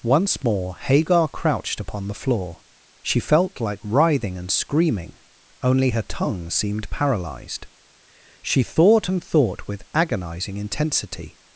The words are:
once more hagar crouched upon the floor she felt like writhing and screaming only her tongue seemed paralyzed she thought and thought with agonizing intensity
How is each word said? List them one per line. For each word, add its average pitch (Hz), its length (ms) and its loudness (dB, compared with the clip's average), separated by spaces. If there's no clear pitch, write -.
once 156 400 2
more 98 340 0
hagar 160 500 4
crouched - 520 -2
upon 101 280 -6
the 101 60 -4
floor 95 500 -2
she - 160 0
felt 170 420 2
like 104 220 -2
writhing 117 540 2
and 90 120 -8
screaming 131 680 0
only 131 300 2
her 113 120 0
tongue 92 480 -4
seemed 104 420 -2
paralyzed 87 760 -4
she - 220 0
thought 202 460 4
and 190 160 -2
thought 113 420 0
with 101 180 -6
agonizing 95 600 -2
intensity - 840 -4